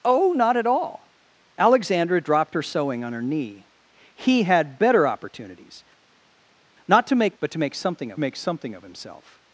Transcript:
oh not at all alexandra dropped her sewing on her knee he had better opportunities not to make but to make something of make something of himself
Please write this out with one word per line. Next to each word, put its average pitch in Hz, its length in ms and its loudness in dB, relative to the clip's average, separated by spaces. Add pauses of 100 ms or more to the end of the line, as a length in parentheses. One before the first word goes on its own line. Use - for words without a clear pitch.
oh 311 300 4
not 240 240 2
at 226 100 0
all - 440 -4 (460)
alexandra 180 640 2
dropped 151 320 0
her 160 80 -2
sewing 139 420 -4
on 120 100 -8
her 117 80 -8
knee 120 460 -6 (460)
he 254 300 2
had 160 360 2
better 214 280 4
opportunities 101 760 -10 (1040)
not 220 200 6
to 269 80 0
make 220 220 0
but 147 120 -4
to 160 80 -8
make 143 160 -4
something 156 360 -6
of 98 100 -8
make 139 160 -4
something 147 380 -8
of 90 100 -18
himself 87 580 -20 (120)